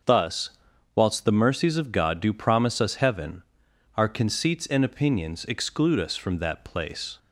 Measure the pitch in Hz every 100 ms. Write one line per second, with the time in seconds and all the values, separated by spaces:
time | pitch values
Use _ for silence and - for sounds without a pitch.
0 | - 117 82 - - _ _ _ _ -
1 | 110 - - 104 117 135 170 160 143 101
2 | 80 85 104 107 - 113 117 - 110 -
3 | 131 95 78 90 _ _ _ _ _ -
4 | 110 - 107 - 165 165 - 139 131 -
5 | 147 117 80 82 - 113 - - 160 135
6 | 82 - 98 87 82 78 - 90 78 -
7 | - - _